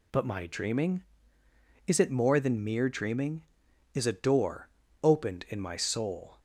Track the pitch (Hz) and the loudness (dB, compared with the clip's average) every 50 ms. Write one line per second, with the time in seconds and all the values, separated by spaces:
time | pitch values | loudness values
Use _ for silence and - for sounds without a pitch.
0 | _ _ - 139 131 127 98 92 87 85 - - 95 104 117 135 156 180 185 185 | _ _ -2 -2 -2 -2 -6 -6 -8 -8 -8 -6 -4 -2 0 0 0 0 -2 -4
1 | - _ _ _ _ _ _ _ _ _ _ _ _ _ _ _ _ - 175 - | -6 _ _ _ _ _ _ _ _ _ _ _ _ _ _ _ _ 0 2 2
2 | 185 - 135 123 117 131 143 147 135 135 120 107 104 107 110 117 127 131 - - | 2 2 2 2 4 4 4 4 2 2 0 0 -2 -2 0 0 0 0 0 -2
3 | 104 107 113 127 139 147 156 160 - _ _ _ _ _ _ _ _ _ _ 139 | -4 -2 -2 -2 -2 -4 -6 -8 -12 _ _ _ _ _ _ _ _ _ _ 0
4 | 117 120 104 - - 131 139 135 104 85 78 - - _ _ _ _ _ _ _ | 0 0 -2 0 2 4 4 4 2 0 -4 -8 -16 _ _ _ _ _ _ _
5 | - 156 156 151 - 104 92 87 - - 110 104 95 87 85 90 - - - 120 | 4 4 4 4 2 -6 -6 -6 -10 -8 -6 -6 -6 -6 -6 -6 -4 -4 -2 -2
6 | 110 101 90 82 - - - _ | -2 -4 -4 -8 -10 -18 -20 _